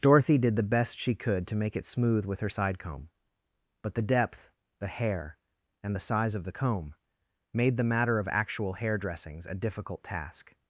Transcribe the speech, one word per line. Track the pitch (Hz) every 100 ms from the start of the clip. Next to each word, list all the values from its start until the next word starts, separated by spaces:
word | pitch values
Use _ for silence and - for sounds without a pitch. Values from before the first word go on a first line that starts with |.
Dorothy | 139 147 135 147
did | 120
the | 110
best | 104 120 117 -
she | -
could | 107 123 95 90
to |
make | 107 107
it | -
smooth | - - 120 110
with | 101 98
her | 104
side | - 98 92
comb, | 90 69 73 _ _ _ _ _ _ _
but | 104
the | 120
depth | 107 127 113 - - _ _ _
the | 101
hair, | - 117 92 76 - _ _ _ _
and | 101
the | 98
size | - 110 113 104
of |
the | 87
comb, | - 131 101 76 - _ _ _ _ _
made | 113 123 123
the |
matter | 117 117 120 110
of | 95
actual | 104 107 - 98
hair | 92 113 107
dressings | 95 82 82 76 85
a |
difficult | 95 110 104 98 87
task. | - 87 73 - - _